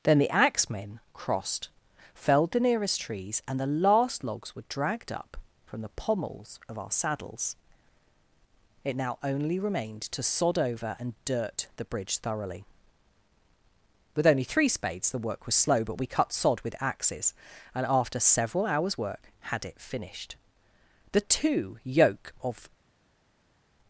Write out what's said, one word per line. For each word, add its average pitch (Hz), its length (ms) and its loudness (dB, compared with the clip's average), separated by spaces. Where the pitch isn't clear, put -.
Then 151 140 8
the 139 120 6
axemen 117 680 0
crossed, - 560 -4
felled 151 360 4
the 240 80 2
nearest 233 400 2
trees, 101 480 -6
and 131 120 -2
the 135 80 0
last 196 560 4
logs 107 320 -8
were 120 120 -12
dragged 170 440 -4
up - 260 -10
from - 180 -10
the 110 100 -10
pommels 127 760 -4
of 113 100 -10
our 101 140 -8
saddles. - 640 -4
It 135 120 -4
now 127 280 -2
only 143 360 -2
remained 123 440 -4
to - 200 -8
sod 175 340 0
over 120 420 -2
and 123 140 -4
dirt 120 440 -4
the 113 80 -6
bridge - 320 -6
thoroughly. 98 480 -6
With 156 120 4
only 139 160 6
three 302 240 2
spades 92 440 -2
the 127 80 -4
work 110 260 -6
was - 100 -2
slow, 127 280 4
but 110 160 -4
we 131 80 -2
cut - 260 2
sod 131 280 2
with - 200 -8
axes, - 520 -2
and 127 120 -2
after 127 320 2
several 117 460 2
hours' 175 340 -2
work 104 320 -6
had - 240 -6
it - 140 -14
finished. - 560 -10
The 202 80 4
two 143 640 0
yoke 131 480 4
of - 280 -6